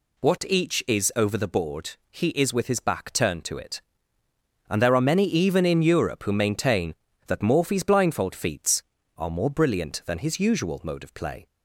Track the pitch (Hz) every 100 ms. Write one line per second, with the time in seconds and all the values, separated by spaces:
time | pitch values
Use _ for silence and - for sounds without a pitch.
0 | _ _ 131 175 - 190 185 - - 107
1 | 98 117 104 104 98 101 80 73 - -
2 | _ - 170 - 135 120 - 123 - 87
3 | - - 110 87 - 69 - - _ _
4 | _ _ _ _ _ _ _ 104 123 127
5 | 127 175 196 160 190 185 180 170 160 170
6 | 101 - - 104 104 104 139 104 82 -
7 | _ _ - 90 104 151 170 196 - 196
8 | 185 - 95 - 87 73 - - _ _
9 | _ - 82 82 127 143 151 95 78 -
10 | - 87 147 - 208 202 90 69 82 71
11 | - - 76 64 - _